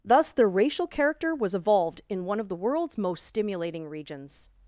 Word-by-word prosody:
Thus 260 +7 +6
their 235 -5 +5
racial 280 - +1
character 315 +2 0
was 210 - -1
evolved 195 -3 +2
in 185 -3 -5
one 205 +3 -2
of 220 -3 -6
the 185 - -4
world's 275 - -2
most 180 -4 -1
stimulating 170 -7 -4
regions. 150 -1 -9
205 Hz, 180 wpm, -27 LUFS, 170-260 Hz, -, Thus